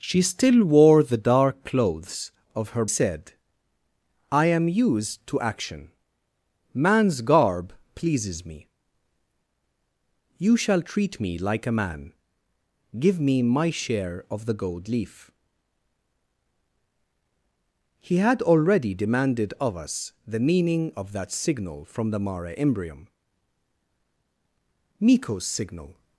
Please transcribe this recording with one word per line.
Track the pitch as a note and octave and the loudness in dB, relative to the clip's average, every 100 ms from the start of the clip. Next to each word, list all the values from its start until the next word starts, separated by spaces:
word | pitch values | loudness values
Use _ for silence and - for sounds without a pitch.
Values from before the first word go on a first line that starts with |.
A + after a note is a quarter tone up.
She | - F3+ | 0 0
still | F3+ - C4 A#3+ | 0 2 4 6
wore | F#3 D3 D#3 D#3 | 6 8 10 8
the | C3 A#2 | 4 0
dark | A#2 B2+ C3+ - | 2 2 2 -2
clothes | - C3 G#2+ D#2+ - - - _ _ | -4 0 0 -2 -10 -14 -14 _ _
of | G#2+ G#2+ | -10 -6
her | A#2+ G#2+ | -4 -4
said, | - A#2 D#2 - _ _ _ _ _ _ _ _ _ _ | -2 -2 -4 -14 _ _ _ _ _ _ _ _ _ _
"I | C#3+ E3 | 0 2
am | E3 E3+ | 2 0
used | F#3 B3 A2 G#2+ - - | 0 2 0 -4 -10 -6
to | C3+ | -4
action | A2+ - - D2+ - _ _ _ _ _ _ _ _ | -4 -6 -12 -12 -18 _ _ _ _ _ _ _ _
man's | A#2+ E3+ A3 G#3 C3+ | -2 2 4 2 0
garb | A2+ D#3+ A2+ F2 F2+ - _ | 2 4 4 -2 -10 -18 _
pleases | - E3 C#3 G#2 E2 | -6 -4 -2 -4 -10
me. | E2+ D2+ - _ _ _ _ _ _ _ _ _ _ _ _ _ _ _ _ _ | -14 -18 -20 _ _ _ _ _ _ _ _ _ _ _ _ _ _ _ _ _
You | F#3+ A#3 | 2 2
shall | - F#3 | 2 0
treat | - - G3+ - | 0 -4 -4 -4
me | G2 F2 | -6 -4
like | F#2+ A2 B2 | -4 -4 -2
a | A2+ | -2
man, | F#2+ D2+ D2+ _ _ _ _ _ _ _ _ G#2+ | -2 -8 -16 _ _ _ _ _ _ _ _ 0
give | E3+ F3+ | 0 2
me | C#3 C3 | 0 2
my | A#2+ B2+ E3 | 2 2 0
share | - - A2 F2+ F2+ - | -4 -4 -4 -4 -8 -10
of | G#2+ A2 | -8 -6
the | |
gold | G#2 F#2+ F2 G2+ | -4 -6 -8 -6
leaf." | A#2+ F2 - - _ _ _ _ _ _ _ _ _ _ _ _ _ _ _ _ _ _ _ _ _ _ _ _ _ _ _ | -6 -6 -14 -20 _ _ _ _ _ _ _ _ _ _ _ _ _ _ _ _ _ _ _ _ _ _ _ _ _ _ _
He | - F3+ | -4 0
had | G#3+ B3+ | 2 2
already | - E3 D#3 G3+ A2 | 4 4 4 2 0
demanded | F#2+ G#2 B2 C3+ A#2 G#2 - | -2 0 0 0 0 -4 -2
of | C3 F2 | -4 -4
us | D2+ - - _ - | -10 -10 -12 _ -8
the | A2 | -2
meaning | C3+ F3+ E3+ E3 D#3+ - | 0 2 0 -2 -4 -8
of | G2 | -8
that | G2 F2+ | -8 -8
signal | - - C3+ F#2 D2 | -6 -4 -4 -6 -10
from | D#2+ - A2 | -12 -6 -4
the | G#2 | -2
Mare | G2 F2+ E2+ - | -4 -6 -8 -2
Imbrium. | D3 G2+ E2+ D2 F2 _ _ _ _ _ _ _ _ _ _ _ _ _ _ _ _ _ _ _ | 0 0 -6 -12 -20 _ _ _ _ _ _ _ _ _ _ _ _ _ _ _ _ _ _ _
Miko's | A3 B3+ C4 F#2+ - | 4 4 2 -8 -6
signal! | - G2+ E2+ D2 - _ | -8 -8 -10 -16 -20 _